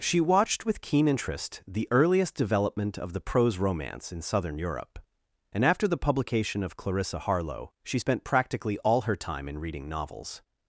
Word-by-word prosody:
She 175 - +3
watched 185 +7 +4
with 220 -2 -1
keen 150 0 +3
interest 140 -4 -2
the 105 +4 -3
earliest 175 +8 +5
development 105 -1 0
of 90 0 -7
the - - -4
prose 120 -6 +2
romance 90 -9 -3
in 85 -2 -9
southern 85 -5 -1
Europe; 85 -3 -6 0.6
and 105 - +1
after 180 +9 +5
the 175 - +1
publication 120 -9 0
of 90 -2 -7
"Clarissa 95 0 -3
Harlowe" 85 -4 -3
she - - -1
spent - - 0
practically 125 -5 +1
all 115 +3 +3
her 110 -4 -1
time 70 -4 -7
in 75 +1 -8
reading 75 -3 -8
novels. 75 -2 -7
105 Hz, 175 wpm, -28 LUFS, 85-135 Hz, 0.6 s, earliest